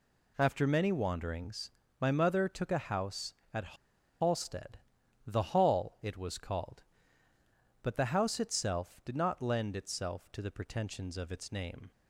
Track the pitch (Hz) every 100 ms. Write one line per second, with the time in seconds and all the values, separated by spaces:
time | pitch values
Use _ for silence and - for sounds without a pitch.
0 | _ _ _ - 139 - 139 151 196 175
1 | 98 87 85 82 90 - - _ _ _
2 | 131 143 170 190 190 - 180 170 - 98
3 | 98 - - _ _ 113 95 - _ _
4 | _ _ 165 170 - - - - _ _
5 | _ _ - 107 98 185 180 95 - _
6 | 107 95 92 - - 95 - - _ _
7 | _ _ _ _ _ _ _ _ 123 -
8 | 123 175 220 - 220 - 104 87 90 -
9 | - 127 175 - 123 117 107 95 - -
10 | 92 92 - - 101 - 98 117 107 -
11 | 95 87 85 90 - 101 87 - 92 _